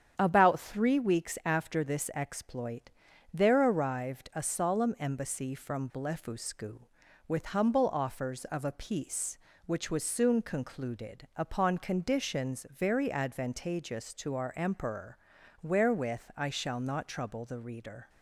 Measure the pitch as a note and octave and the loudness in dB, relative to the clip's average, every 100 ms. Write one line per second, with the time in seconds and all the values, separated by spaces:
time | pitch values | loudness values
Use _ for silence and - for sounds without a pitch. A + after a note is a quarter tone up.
0 | _ - F#3+ G3 F#3 - - G#3 A#3+ C#4 | _ 2 6 8 8 6 -4 2 4 4
1 | A3+ E3+ - - E3+ D#3+ - E3 C#3+ D3 | 4 2 2 -6 0 0 0 -2 0 -2
2 | - D3 C#3+ - - B2+ A#2+ A#2 - _ | -2 -4 -6 -8 -10 -6 -6 -8 -12 _
3 | - - - E3 G3+ C4 C4+ F3+ C#3 B2+ | -20 -20 -12 4 6 8 6 4 2 0
4 | B2+ C3+ - D#3+ - - F3 G3+ A#3 - | -4 -6 -8 -6 -4 0 2 2 2 0
5 | D3 C#3 C#3 - C3 C#3 - C#3 C3 C3+ | -2 -2 -4 -4 -6 -6 -6 -4 -4 -4
6 | C#3+ E3 - A2+ - - G#2+ A2+ - _ | -4 -4 -6 -8 -8 -8 -10 -10 -20 _
7 | - - - D#3+ - G3 A3 C4+ B3 D3+ | -20 -20 -2 -2 0 2 4 4 2 2
8 | C3 - C3 B2+ - D3+ C#3 - - F#3 | -2 -2 -4 -4 -6 -4 -4 -6 -4 -4
9 | - - - - - - - E3+ - D#3 | -2 -6 -6 -8 -18 -18 -4 -4 0 -2
10 | - - A#3+ A#3 - D3+ B2+ - B2+ A2+ | -2 2 4 4 0 -6 -6 -6 -6 -6
11 | A2 - - - D#3+ - F#3 F3+ - F#3 | -10 -14 -14 -6 -4 2 2 2 0 0
12 | F3 C4+ - C#3+ C3 B2+ - C3+ F#3 A#3+ | 2 0 0 -2 -2 -4 -10 -2 0 2
13 | C#4 C#3 C3+ - B2 B2 F3 F3 - A2+ | 0 -2 -4 -2 -6 -4 -4 -4 -4 -8
14 | - - D3 C3 B2+ - F3 F#3 B2 G#2 | -8 -8 -6 -4 -4 -2 -2 -2 -4 -6
15 | F#2 - _ - - _ D#3+ F#3+ A#3 G#3+ | -10 -18 _ -20 -20 _ 0 4 4 2
16 | B2 A#2 - - C#3+ - C#3+ B2 C3 C#3 | -2 -4 -8 -6 -4 -2 -4 -4 -2 -4
17 | - - A#2 A2+ A#2+ B2 A#2 A#2 A2+ A2 | -6 -6 -6 -8 -8 -10 -8 -10 -12 -16
18 | - _ | -18 _